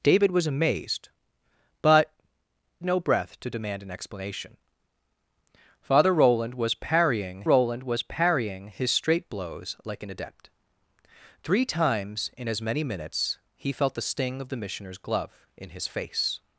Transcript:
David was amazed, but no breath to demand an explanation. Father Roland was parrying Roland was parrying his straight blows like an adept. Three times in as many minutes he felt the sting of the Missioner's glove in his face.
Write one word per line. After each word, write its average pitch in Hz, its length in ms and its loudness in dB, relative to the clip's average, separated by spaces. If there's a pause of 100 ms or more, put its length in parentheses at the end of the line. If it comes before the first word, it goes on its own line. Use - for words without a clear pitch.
David 196 280 6
was 175 160 2
amazed, 135 640 -2 (720)
but 156 300 6 (720)
no 180 160 0
breath 107 400 0
to 123 100 -8
demand 107 320 -6
an 98 80 -12
explanation. 98 680 -10 (1200)
Father 156 320 4
Roland 123 400 6
was 117 200 0
parrying 107 720 0
Roland 127 380 4
was 120 200 -2
parrying 110 680 -2
his 123 220 -4
straight - 380 0
blows 90 560 -8
like 107 180 -6
an 101 80 -8
adept. - 400 -10 (920)
Three 226 240 2
times 110 720 -2
in 117 120 -6
as 113 140 -2
many 123 200 -2
minutes 92 560 -4 (180)
he 135 160 -4
felt 135 220 0
the 110 80 -6
sting 131 380 -4
of 131 80 -10
the 131 80 -4
Missioner's 95 420 -8
glove - 480 -4 (100)
in 87 140 -14
his 87 160 -10
face. - 540 -4 (180)